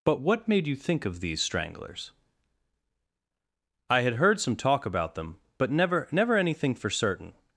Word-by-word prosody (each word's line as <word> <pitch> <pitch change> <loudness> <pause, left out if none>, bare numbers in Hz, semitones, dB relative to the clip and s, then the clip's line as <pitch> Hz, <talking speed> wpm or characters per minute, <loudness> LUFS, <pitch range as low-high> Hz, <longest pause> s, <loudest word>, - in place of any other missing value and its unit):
"But 155 -4 +2
what 225 - 0
made 200 -6 +3
you 140 -2 -2
think 155 +3 -3
of 90 -4 -6
these 80 -3 -2
Stranglers? - - -5 1.8
I 125 0 +5
had 125 -1 0
heard 195 - +4
some 200 - -1
talk 135 -2 +1
about 85 -5 -3
them, 80 +4 -10 0.2
but 130 0 0
never 175 +1 +2
never 220 +7 +3
anything 155 - +1
for 105 -1 -5
certain." - - -2
140 Hz, 165 wpm, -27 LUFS, 110-185 Hz, 1.8 s, I